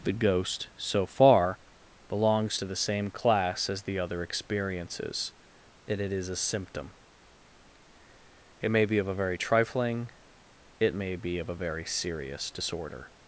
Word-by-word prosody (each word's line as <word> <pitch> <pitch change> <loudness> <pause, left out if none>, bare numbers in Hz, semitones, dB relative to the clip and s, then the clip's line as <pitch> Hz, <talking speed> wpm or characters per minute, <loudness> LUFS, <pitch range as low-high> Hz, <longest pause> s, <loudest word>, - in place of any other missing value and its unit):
The - - +1
ghost, 100 -3 +1
so 100 -2 0
far, 95 -7 +7 0.5
belongs 110 0 +2
to - - -3
the 95 -1 -7
same 100 0 0
class 95 -5 +2
as 100 0 -4
the 95 0 -4
other 85 -1 -3
experiences, 95 -1 -4 0.5
and 105 -1 -2
it 100 -1 -3
is 95 -1 -3
a 90 - -5
symptom 95 -1 -3 1.7
it 110 - 0
may 110 -1 +6
be 105 0 +1
of 100 - 0
a 95 - -3
very 95 -2 -1
trifling, 120 +3 +1 0.7
it 110 - +3
may 95 -1 -4
be 90 0 -4
of 85 - -7
a 90 - -4
very 80 -2 -5
serious, 75 -5 -3
disorder." - - -6
95 Hz, 150 wpm, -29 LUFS, 90-110 Hz, 1.7 s, far